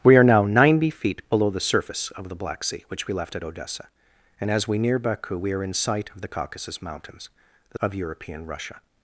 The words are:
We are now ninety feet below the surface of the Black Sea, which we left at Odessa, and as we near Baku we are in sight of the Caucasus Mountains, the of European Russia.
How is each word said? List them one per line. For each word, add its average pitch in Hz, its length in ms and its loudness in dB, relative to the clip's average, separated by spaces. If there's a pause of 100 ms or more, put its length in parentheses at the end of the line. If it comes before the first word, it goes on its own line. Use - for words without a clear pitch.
We 131 120 10
are 127 80 10
now 110 220 6
ninety 151 440 4
feet - 400 -4
below 107 220 2
the 95 80 -6
surface - 580 -2
of 95 100 -12
the 92 80 -10
Black 87 280 -8
Sea, - 240 -8
which - 180 -8
we 104 80 -4
left 87 220 -6
at 85 80 -6
Odessa, - 440 -12 (520)
and 101 100 -4
as 107 180 0
we 107 120 0
near 120 180 2
Baku 113 400 -4
we 98 140 -4
are 95 120 -2
in 95 120 -6
sight 104 400 -4
of 95 60 -14
the 101 60 -10
Caucasus - 540 -10
Mountains, - 480 -14 (400)
the - 100 -14
of 98 140 -2
European 80 540 -10
Russia. - 320 -12 (240)